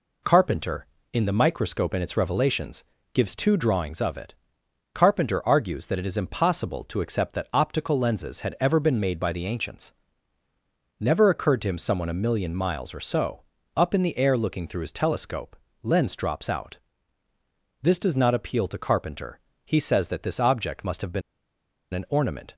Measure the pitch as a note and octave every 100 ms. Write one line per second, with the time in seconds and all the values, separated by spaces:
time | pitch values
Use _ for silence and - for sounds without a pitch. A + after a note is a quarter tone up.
0 | _ _ - F3+ F#3 F2+ F2 D2+ - _
1 | _ A#2+ G2 G2+ D3 - G#2+ - F2 F#2
2 | F2+ - F2 F#2 C3+ - D#2 - - _
3 | _ - A2 - G#3 G3+ A#2+ F#2 D2+ D#2+
4 | G2+ C#2 G1+ _ _ _ _ _ _ -
5 | F#3 - C3 F#2+ - D3 G2+ C#2+ - F#2
6 | F#2+ G2 F#2 - A#2 - F#2 C#2 - G#2+
7 | E2+ - F#2+ G2 - B2+ D#3 D#3+ - C#3
8 | A#2+ G#2+ C#2 C2+ G2 - C3 D#3 D3 B2
9 | F#2+ E2+ F2 F2 F2+ A#2 - - - _
10 | _ _ _ _ _ _ _ _ _ _
11 | A2 F3 G#3 - - B2 G#2 F2 - F#2
12 | E2 E2+ A2+ A2+ F2 F2 F#2 D2+ B1 D2
13 | - D#3+ G#2 - _ _ _ - E3+ F#3+
14 | F3+ - C#3 B2+ G#2+ - E2+ F2+ D#2+ -
15 | D#3+ C3 - D#2+ - - _ _ A2 F3
16 | A#2+ - F2 D2 - D#2+ - - _ _
17 | _ _ _ _ _ _ _ _ D3 F3+
18 | G3 C3 B2 A#2+ - A#2+ F#2+ G2+ - G#2
19 | E2 D2 B1 - _ _ _ D#3 - G#2+
20 | F2 F2 F#2+ - B2 B2+ E2 C#2+ G2 E2
21 | F2+ F#2+ - _ _ _ _ _ _ F#2
22 | - C#3+ B2 C2 A#1+